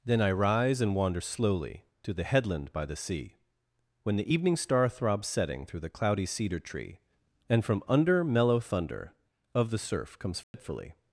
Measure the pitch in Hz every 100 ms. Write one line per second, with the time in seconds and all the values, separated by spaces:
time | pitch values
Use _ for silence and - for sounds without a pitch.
0 | 120 117 101 95 101 110 127 131 110 98
1 | 95 87 - - 110 92 65 - _ _
2 | - 90 85 135 113 80 69 80 73 76
3 | - 85 60 _ _ _ _ _ _ _
4 | 110 101 107 165 180 170 - 127 127 -
5 | 117 101 - - 80 65 - 85 82 -
6 | 107 101 92 - 104 87 - 71 50 -
7 | _ _ _ _ _ 117 107 101 - 135
8 | 165 180 165 117 120 120 - 95 82 53
9 | - _ _ _ _ 123 113 113 - 90
10 | 57 - 95 87 - - - 64 - -
11 | _